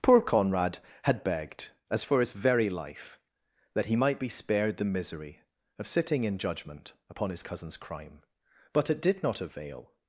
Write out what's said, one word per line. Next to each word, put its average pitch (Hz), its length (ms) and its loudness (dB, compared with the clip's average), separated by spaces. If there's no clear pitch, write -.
Poor 247 200 8
Conrad 95 580 2
had 120 200 0
begged, - 480 -4
as 107 120 2
for 127 180 2
his 120 120 0
very 113 380 2
life, 76 500 -10
that 101 140 0
he 113 100 2
might 139 220 2
be 127 100 -4
spared 104 480 2
the 104 80 0
misery 82 560 -4
of 107 80 -8
sitting 160 380 0
in 101 140 -2
judgment 80 560 -6
upon 101 200 -4
his 87 140 -4
cousin's 85 320 -8
crime, 76 480 -14
but 147 180 0
it 156 120 0
did 190 200 2
not 120 200 -2
avail. 73 520 -12